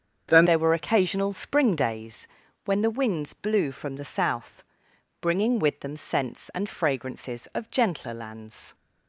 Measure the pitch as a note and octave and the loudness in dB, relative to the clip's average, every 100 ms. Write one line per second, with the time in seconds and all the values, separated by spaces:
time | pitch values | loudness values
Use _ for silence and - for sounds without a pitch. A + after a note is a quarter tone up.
0 | _ _ - E3 F3 E3 D#3+ E3 - A3 | _ _ 6 6 8 4 4 2 2 2
1 | F#3 F#3+ G3 G3 - C#4+ C4 D3+ A#2+ A2+ | 2 0 -2 -4 0 2 2 2 0 -2
2 | A2+ - - - _ _ - G3 A3+ A3+ | -10 -14 -16 -20 _ _ -2 0 0 0
3 | B3+ E3 D3 - G#3 G#3+ D3 C3+ C#3+ C3+ | 0 0 -4 -6 0 0 0 -4 -6 -6
4 | C#3+ - E3+ B2 - - _ _ _ _ | -6 -2 0 -2 -8 -20 _ _ _ _
5 | _ _ E3+ F3 A3 A#3+ D3+ - C#3+ D3 | _ _ -2 2 2 2 2 0 -8 -8
6 | - D#3 C3 - - F3+ G3+ - D#3 C3+ | -2 -2 -2 -6 -8 -6 -6 0 0 0
7 | C3 C#3+ - A#2+ - - - - A3 D#3+ | -4 -8 -8 -8 -6 -8 -4 0 0 0
8 | - A#2 A2 A2 A2 - - - _ _ | -8 -8 -8 -10 -12 -12 -14 -16 _ _